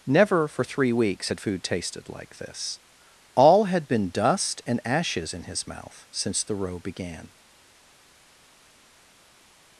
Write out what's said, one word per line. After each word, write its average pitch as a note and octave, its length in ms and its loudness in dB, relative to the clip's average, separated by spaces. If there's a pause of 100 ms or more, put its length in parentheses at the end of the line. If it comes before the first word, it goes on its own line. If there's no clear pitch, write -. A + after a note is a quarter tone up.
Never E3 420 4
for - 160 -4
three B2+ 280 0
weeks A2+ 380 0
had F#2 140 -4
food F#2+ 260 -4
tasted - 460 -6
like - 280 -16
this. - 440 -12 (540)
All E3+ 300 8
had F3+ 220 -2
been G#2 220 0
dust A#2 560 0
and A#2+ 180 -2
ashes A#2 500 -4
in E2+ 100 -10
his E2+ 220 -8
mouth - 460 -16
since - 320 -4
the G#2+ 120 -4
row F#2 240 -6
began. E2+ 520 -10 (2500)